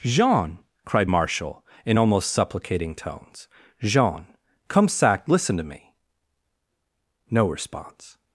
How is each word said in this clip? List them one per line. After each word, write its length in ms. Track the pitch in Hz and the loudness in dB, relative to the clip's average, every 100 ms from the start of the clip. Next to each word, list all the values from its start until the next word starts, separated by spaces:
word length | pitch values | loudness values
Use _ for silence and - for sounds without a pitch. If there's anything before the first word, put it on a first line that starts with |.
"Jean," 580 | 123 131 254 175 80 87 _ _ | 0 2 2 2 -2 -10 _ _
cried 260 | - 110 95 | -2 0 2
Martial, 560 | 87 80 - 78 - _ - | 0 0 -4 -8 -12 _ -12
in 140 | - 113 | 0 2
almost 340 | 113 101 - | 4 2 0
supplicating 640 | - 98 98 - 90 82 | -2 -2 -4 -6 -4 -4
tones; 540 | 78 82 - - - - _ _ _ | -8 -12 -14 -18 -20 -20 _ _ _
"Jean, 480 | 107 135 120 - - _ _ _ _ | 0 2 2 -2 -16 _ _ _ _
come 200 | 196 208 | 2 2
sack 400 | - 123 98 - | 4 2 2 0
listen 300 | 143 - 92 | 0 0 -4
to 60 | |
me!" 300 | 78 - _ _ _ _ _ _ _ _ _ _ _ _ _ _ _ | -6 -14 _ _ _ _ _ _ _ _ _ _ _ _ _ _ _
No 180 | 117 101 | 0 0
response. 720 | 71 - 76 - _ - _ _ | -2 -10 -12 -14 _ -20 _ _